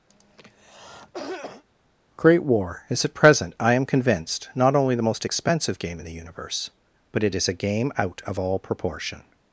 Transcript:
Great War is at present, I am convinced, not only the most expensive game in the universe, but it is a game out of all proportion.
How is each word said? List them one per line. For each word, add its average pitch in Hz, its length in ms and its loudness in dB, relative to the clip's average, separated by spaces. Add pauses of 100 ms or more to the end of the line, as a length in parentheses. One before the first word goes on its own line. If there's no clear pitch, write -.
(2250)
Great 165 280 4
War 101 460 -2
is - 160 -2
at 147 100 -6
present, 131 440 6
I 117 140 4
am 131 120 2
convinced, 123 680 -2
not 131 200 4
only 135 200 2
the 117 80 -2
most 113 220 -2
expensive - 560 -2
game 85 200 -8
in 85 80 -14
the 82 80 -14
universe, 82 580 -10 (420)
but 110 100 -2
it 98 120 0
is 90 140 -2
a 98 40 -2
game 104 440 -2
out 98 300 -4
of 101 120 -6
all 95 200 -2
proportion. - 640 -8 (300)